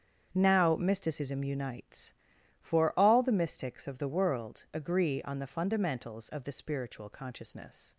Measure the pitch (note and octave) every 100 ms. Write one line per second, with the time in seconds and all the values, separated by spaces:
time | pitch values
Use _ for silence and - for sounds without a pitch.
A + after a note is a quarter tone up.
0 | _ _ _ F#3 F#3+ F#3+ E3+ E3 F3+ G3
1 | E3 - C3+ C#3 C#3 C#3 C3+ A#2+ _ -
2 | - _ _ _ _ _ - E3 D#3+ -
3 | G3+ A#3+ B3 G3+ E3 - C3 - - B2+
4 | C#3 D#3+ F#3+ B2+ A2+ - - D#3+ D3+ F3+
5 | E3+ C3+ - C#3 C#3 - F#3 A3 F3 B2+
6 | A#2+ A2 - D3 C3 - - D3 A#2+ -
7 | G#2 - C3 - - G#2+ - - -